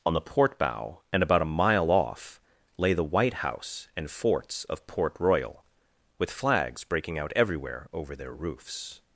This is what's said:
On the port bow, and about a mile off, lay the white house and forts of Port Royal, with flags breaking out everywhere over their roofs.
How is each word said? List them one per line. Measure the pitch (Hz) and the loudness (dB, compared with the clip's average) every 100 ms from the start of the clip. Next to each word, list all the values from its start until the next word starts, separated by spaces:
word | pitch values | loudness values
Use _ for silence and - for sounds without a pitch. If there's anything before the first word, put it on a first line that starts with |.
On | 87 | 0
the | 80 | 0
port | - - 139 - | 0 2 2 2
bow, | 71 55 55 85 _ | -2 -2 -10 -12 _
and | 95 | 0
about | 85 87 | 4 4
a | |
mile | 80 78 101 104 82 | 4 2 4 4 4
off, | 92 62 - - - _ _ _ - | 4 2 -6 -16 -20 _ _ _ -2
lay | 92 | 2
the | 85 | 2
white | 78 87 127 | 2 2 2
house | - 71 58 - - - | 0 -6 -6 -10 -14 -12
and | - 76 | -10 -10
forts | - 113 71 - - | -2 0 0 -2 -12
of | - - - | -8 -10 -6
Port | - 80 - | -2 -2 2
Royal, | 90 85 62 - _ _ _ _ _ _ | 2 4 0 -12 _ _ _ _ _ _
with | 90 | -4
flags | - 135 117 62 60 | -2 2 2 0 -6
breaking | - 80 80 78 | -4 -2 -2 -4
out | 73 | -2
everywhere | - 110 80 65 64 65 | 2 2 0 -4 -10 -8
over | 85 71 | -8 -8
their | 67 65 | -10 -10
roofs. | 62 85 69 - - - - _ | -6 -6 -6 -10 -12 -12 -16 _